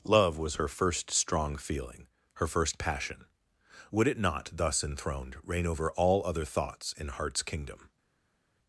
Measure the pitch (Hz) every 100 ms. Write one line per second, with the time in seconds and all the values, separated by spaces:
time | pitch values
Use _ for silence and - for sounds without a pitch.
0 | - 107 92 78 78 - 73 - 92 85
1 | - - - 85 76 71 - 73 62 -
2 | - _ _ - 85 85 82 - 82 71
3 | - - - _ _ _ _ - - 104
4 | 123 113 95 69 - 85 82 - 73 71
5 | - 69 65 71 - 87 85 80 80 -
6 | 90 98 90 82 76 - 71 - - -
7 | 76 - 76 - - 80 69 50 - _
8 | _ _ _ _ _ _